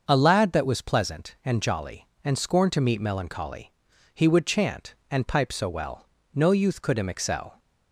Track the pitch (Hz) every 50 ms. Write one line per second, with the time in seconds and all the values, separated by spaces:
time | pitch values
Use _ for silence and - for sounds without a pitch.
0 | _ - 147 135 139 160 180 208 220 185 - 160 135 135 117 - - - - 120
1 | 98 82 82 76 - - - _ _ 135 123 110 - - 92 80 76 69 - -
2 | _ _ _ _ _ 143 139 - - - - 180 190 190 - 160 131 123 117 101
3 | 107 104 98 95 90 85 - - 80 71 - - - _ _ _ _ _ _ _
4 | _ _ _ - 160 160 160 175 - - - 208 202 131 92 - _ - - _
5 | _ _ 143 135 127 - - 151 131 _ - - 107 92 80 82 76 69 62 -
6 | _ _ _ _ _ _ _ 135 151 175 202 196 196 196 - - - - 131 107
7 | 98 92 90 - - - 87 67 - - - _ _ _ _ _ _ _